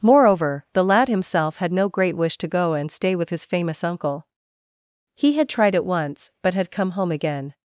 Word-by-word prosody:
Moreover, 195 - +5
the 185 - +4
lad 210 +7 +5
himself 180 -7 -1
had 180 -2 -2
no 190 +2 +2
great 185 -2 0
wish 165 -1 -1
to 175 - -5
go 175 -1 0
and 150 +1 -3
stay 185 +3 -1
with 170 0 -3
his 170 -3 -3
famous 170 -3 -3
uncle; 160 -3 -4 0.9
he 290 0 +3
had 305 -2 +1
tried 210 -4 +3
it - - +2
once, 160 -5 -4
but 185 0 +1
had 190 -2 -2
come 190 -2 -2
home 185 -2 -2
again. 145 -2 -4
180 Hz, 200 wpm, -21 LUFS, 160-195 Hz, 0.9 s, Moreover